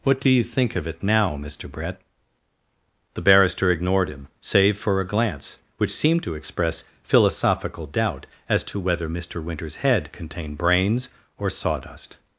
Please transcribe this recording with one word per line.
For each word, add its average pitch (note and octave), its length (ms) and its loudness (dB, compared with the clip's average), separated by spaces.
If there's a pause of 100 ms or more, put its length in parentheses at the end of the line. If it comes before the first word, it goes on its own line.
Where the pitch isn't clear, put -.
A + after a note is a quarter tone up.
"What C3+ 160 2
do C3 120 2
you B2 120 4
think B2+ 320 -2
of D#2+ 120 -2
it D#2+ 160 -6
now, G2+ 340 2
Mister D2 300 -10
Brett?" D#2 340 -6 (1120)
The - 80 -6
barrister F#2+ 480 4
ignored F2+ 400 2
him, C#2 200 -12 (100)
save G2 380 4
for F#2+ 240 0
a F#2 60 -4
glance G2+ 500 -4 (180)
which G2+ 180 0
seemed E3 300 0
to D#2+ 120 -6
express E2 500 -4 (180)
philosophical F#2+ 800 2
doubt D#2+ 400 -4 (220)
as G#2 160 2
to - 160 -6
whether F2 300 -2
Mister E2+ 320 -6
Winter's D#2+ 420 -6
head G#2 300 0
contained D#2 440 -8
brains F#2 520 2 (260)
or G2+ 140 -2
sawdust. C#2+ 680 -4 (220)